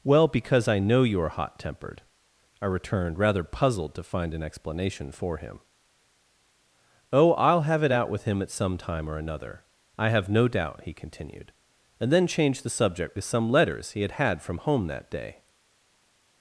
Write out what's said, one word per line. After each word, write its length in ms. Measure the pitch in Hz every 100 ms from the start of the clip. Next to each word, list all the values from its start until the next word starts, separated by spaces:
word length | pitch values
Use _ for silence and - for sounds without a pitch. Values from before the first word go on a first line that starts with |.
"Well, 240 | 135 147 160
because 400 | 127 - 131 113
I 120 | 101
know 240 | 98 127
you 180 | 127 95
are 80 | 78
hot 300 | - 76 -
tempered," 420 | - - - - _ _ _ _ _ _
I 60 |
returned, 540 | 101 92 - 101 87 82
rather 240 | 107 98
puzzled 500 | 78 - 135 107 76
to 80 | -
find 300 | 85 92 85
an 80 | 80
explanation 720 | 78 - 80 80 95 - 69
for 260 | - 92 76
him. 220 | 55 50 _ _ _ _ _ _ _ _ _ _ _ _ _ _ _
"Oh, 200 | 135 170
I'll 280 | - 135 170
have 220 | 147 160
it 80 | 151
out 180 | 123 -
with 160 | 104
him 160 | - 98
at 80 | 92
some 280 | - 98 90
time 300 | - 82 78
or 100 | 78
another, 440 | 78 76 57 - _ _ _ -
I 100 | 110
have 180 | 113 95
no 200 | 107 120
doubt," 380 | 113 80 -
he 80 | -
continued, 600 | 80 82 - 76 - - _ _ _ _ _
and 120 | 117
then 140 | 170
changed 380 | 175 - 147 131
the 140 | 117 -
subject 380 | 110 85 82 -
to 60 |
some 300 | - 117 113
letters 400 | 139 127 62 -
he 100 | 107
had 100 | 101
had 300 | - 131 82
from 160 | - 87
home 300 | - 143 85
that 240 | 67 -
day. 320 | 78 55 - _ _ _ _ _ _ _ _ _ _